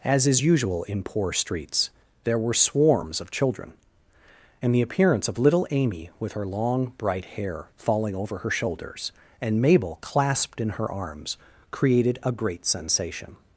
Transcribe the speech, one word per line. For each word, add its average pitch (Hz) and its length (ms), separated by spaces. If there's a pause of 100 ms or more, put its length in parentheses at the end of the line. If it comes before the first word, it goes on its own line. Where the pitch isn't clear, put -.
As 135 220
is 135 180
usual 120 400
in 101 200
poor 98 300
streets, - 560 (340)
there 117 160
were 113 140
swarms 127 680
of 85 100
children; - 420 (880)
and 120 120
the 123 80
appearance 127 460
of 107 100
little 156 320
Amy 104 400 (100)
with 107 120
her 104 140
long 117 520
bright 95 260
hair 87 420 (100)
falling 107 380
over 98 240
her 113 120
shoulders - 600 (280)
and 110 220
Mabel 117 380
clasped - 600
in 110 100
her 110 200
arms 80 460 (340)
created 123 520
a 127 100
great 107 340
sensation. - 680 (200)